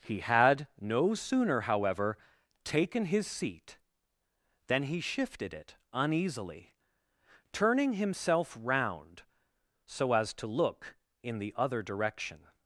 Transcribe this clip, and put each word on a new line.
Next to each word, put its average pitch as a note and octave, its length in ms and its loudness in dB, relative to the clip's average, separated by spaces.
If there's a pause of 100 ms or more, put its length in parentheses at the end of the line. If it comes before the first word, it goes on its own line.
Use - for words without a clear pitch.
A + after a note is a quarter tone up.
He G#2 160 -4
had B2+ 480 4 (120)
no A#2+ 340 0
sooner, G#3 480 0
however, G#2 560 0 (460)
taken G3 420 0
his G3 220 0
seat - 500 -10 (880)
than C3+ 160 2
he D3+ 160 -4
shifted - 540 -4
it D#2 220 -16 (180)
uneasily, B2+ 800 -2 (800)
turning B3+ 420 2
himself F#3 680 0
round G#2+ 640 -2 (600)
so B2+ 280 0
as A2 200 2
to - 140 -8
look A#2+ 500 -2 (240)
in A#2 180 -6
the G2+ 160 -6
other B2 280 -2
direction. G2 640 -6 (180)